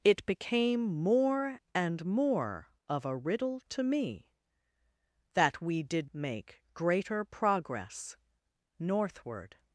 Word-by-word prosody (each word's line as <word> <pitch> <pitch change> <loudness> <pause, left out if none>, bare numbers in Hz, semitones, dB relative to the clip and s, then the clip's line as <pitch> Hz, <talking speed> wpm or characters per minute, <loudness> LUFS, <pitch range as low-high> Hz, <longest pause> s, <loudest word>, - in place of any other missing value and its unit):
It 205 -1 +6
became 235 +5 +2
more 255 - +2 0.2
and 170 -2 0
more 185 - 0 0.2
of 145 -2 -2
a 130 -1 -2
riddle 235 - -2
to 265 - -2
me 275 +2 -1 1.0
that - - +5
we 165 -1 -1
did 150 0 -3
make 140 -8 -7
greater 195 +5 +1
progress 160 - -1 0.6
northward. 175 - -3
185 Hz, 105 wpm, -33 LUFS, 150-240 Hz, 1.0 s, It